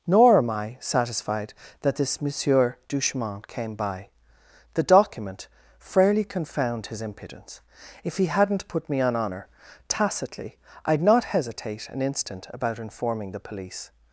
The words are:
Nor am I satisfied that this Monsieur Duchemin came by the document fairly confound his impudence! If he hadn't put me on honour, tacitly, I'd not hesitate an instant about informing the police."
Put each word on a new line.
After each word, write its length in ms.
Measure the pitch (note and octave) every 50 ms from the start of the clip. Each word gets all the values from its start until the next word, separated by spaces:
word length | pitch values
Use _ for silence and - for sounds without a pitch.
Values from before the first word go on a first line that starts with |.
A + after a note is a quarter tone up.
| _
Nor 320 | - F3+ G#3+ A#3+ B3 A3 D#3+
am 100 | B2 A#2
I 280 | G#2+ G#2+ G#2+ A2 B2 -
satisfied 720 | - - - C3 A#2+ A#2 A2+ - - - G#2+ G#2+ G#2 - - _ - - - _
that 140 | - C#3+ C3+
this 260 | - C#3 - - -
Monsieur 560 | D3 C#3+ C#3+ - - D3 C3+ C3+ B2+ A#2+ - _ _ _
Duchemin 540 | C#3+ C#3 - - - C3 A#2 G#2+ G2+ G2+ -
came 280 | - - C3 A#2 A2 G#2+
by 340 | G2+ G#2+ G2+ F#2+ F#2 G2 _ _ _ _ _ _ _ _ _ _ - _ _ _
the 80 | E3 D3+
document 640 | - F#3 G3 G#3 - - - G#2 F#2+ F#2+ - - _ _ _ _ _ _ _
fairly 440 | - - - F#3+ F#3+ G3+ G#3+ G#3+ G3+
confound 640 | G#3 - F#3 D#3 - - D3+ C3+ A#2+ A#2+ A2+ G#2
his 140 | - A#2 G2+
impudence! 600 | A2+ A2 G2 - A2 F2+ - F2 - - - - _ _ _ - - - - - _
If 140 | F3+ -
he 100 | - F#3+
hadn't 400 | D#3+ D3+ F#3+ G3+ G3 G3+ F#3+ -
put 220 | - - E3 - -
me 120 | D3 C3+
on 140 | B2+ B2 A#2+
honour, 320 | A#2 A2+ G2 F#2 F#2+ - _ _ _ - - - - _
tacitly, 680 | _ - - G#3+ G3 - - F3+ - - - - - _ _ _ - - - _
I'd 160 | - D#3+ D3
not 240 | E3 G3+ A3 B3 -
hesitate 640 | - - F3+ C3 A#2 A2 - - A2+ G#2+ G#2+ - -
an 120 | - C3+
instant 460 | C3+ C3+ C#3 - - - G2 F2+ - - -
about 260 | C3+ - A#2 A2 A2+
informing 520 | A2+ - - - B2 A#2 A2+ A2 G#2 F#2+
the 80 | F#2 G2
police." 520 | _ - A2 G2 F#2+ F2+ - - - - _ _ _ _